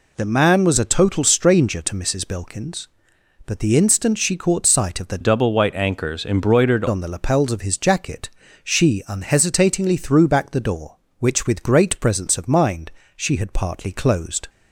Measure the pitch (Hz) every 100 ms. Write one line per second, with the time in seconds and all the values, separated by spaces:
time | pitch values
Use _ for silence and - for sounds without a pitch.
0 | _ - 104 120 160 190 185 120 110 -
1 | 190 - 147 - 175 180 123 85 - 101
2 | 90 95 87 92 87 104 135 170 - _
3 | _ _ _ _ - 107 110 120 208 -
4 | 233 214 - 180 175 170 - - 92 -
5 | 90 92 110 113 120 110 104 95 98 95
6 | 78 80 - 98 101 120 127 120 104 98
7 | 85 85 - 135 139 113 98 - - 190
8 | - - - _ - _ - - 165 98
9 | - 98 92 147 165 - 185 190 190 180
10 | - 143 165 139 - - 113 85 76 _
11 | _ _ 120 - - 107 - 135 190 -
12 | 120 101 87 - 90 156 143 85 80 -
13 | _ - - - 95 - 92 - 98 -
14 | 135 92 82 - - _ _